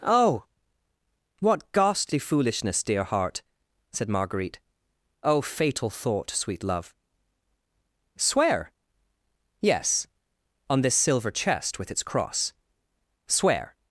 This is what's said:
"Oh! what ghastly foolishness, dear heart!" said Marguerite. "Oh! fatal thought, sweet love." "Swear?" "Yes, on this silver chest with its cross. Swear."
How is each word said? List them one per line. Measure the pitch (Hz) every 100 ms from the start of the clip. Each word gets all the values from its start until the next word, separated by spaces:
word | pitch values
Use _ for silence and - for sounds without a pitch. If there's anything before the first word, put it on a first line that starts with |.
"Oh! | - 240 233 117 - _ _ _ _ _ _ _ _ _
what | 208 208 -
ghastly | 202 196 202 - 147
foolishness, | - 151 120 - 107 -
dear | - 98
heart!" | 98 104 92 - _ _ _ _ _
said | - 110
Marguerite. | 98 95 98 92 - _ _ _ _ _ _
"Oh! | 151 151
fatal | - - 156 - 113
thought, | - 123 101 -
sweet | - - 92
love." | 95 87 - _ _ _ _ _ _ _ _ _ _ _ _ -
"Swear?" | - 269 320 85 80 _ _ _ _ _ _ _ _ _
"Yes, | 202 95 - - - _ _ _ _ _ -
on | 135
this | 131
silver | - - 131 110
chest | - 202 101 - -
with | 90
its | -
cross. | - 127 90 - - _ _ _ _ _ _ _ -
Swear." | - 190 92 - _ _